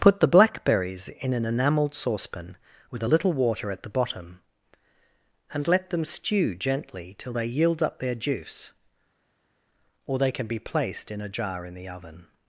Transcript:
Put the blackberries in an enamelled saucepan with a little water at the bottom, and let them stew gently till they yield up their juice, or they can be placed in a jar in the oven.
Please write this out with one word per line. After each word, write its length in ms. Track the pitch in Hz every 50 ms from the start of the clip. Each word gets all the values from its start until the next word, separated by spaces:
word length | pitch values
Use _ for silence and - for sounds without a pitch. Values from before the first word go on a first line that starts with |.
Put 180 | - 196 190 -
the 80 | -
blackberries 800 | 139 147 180 214 220 - - _ 135 117 98 92 92 95 92 - -
in 220 | - - - 131
an 140 | 127 120 113
enamelled 480 | 113 117 120 131 143 156 151 151 147 -
saucepan 640 | - - 127 110 101 - - - 92 85 87 90 _ _ _ - - _ _
with 140 | - 113
a 60 | -
little 260 | 120 147 160 - 190
water 380 | 160 135 127 120 110 - - 104
at 120 | 98 -
the 60 | - 104
bottom, 520 | - 127 123 - - - 87 85 87 90 _ _ _ _ _ _ - _ _ _ _ _ _ _ _ _ _ _ _ _ _ _ -
and 120 | 147 143
let 220 | 165 175 185 185 -
them 160 | - 165 156
stew 500 | - - - - - 208 202 170 113 87
gently 640 | 92 - 135 135 139 - - - 92 87 90 98 -
till 140 | - 127
they 160 | 120 120 113
yield 380 | 117 120 143 160 170 165 156 160
up 160 | - - _
their 160 | 135 127 123
juice, 560 | 117 - 143 135 87 80 - - - - - _ _ _ _ _ _ _ _ _ _ _ _ _ _ _ _ _ _ _ _ _ _ _ _ _ _ _
or 100 | - 135
they 140 | 127 135 135
can 160 | 123 - 120
be 140 | 110 117 110
placed 500 | _ - - 156 131 98 90 - - -
in 100 | 107 104
a 60 | 104
jar 380 | 101 - - 107 98 92 90 87
in 100 | 90 90
the 140 | 90 92 92
oven. 380 | 90 90 85 82 80 87 87 _ _ _ _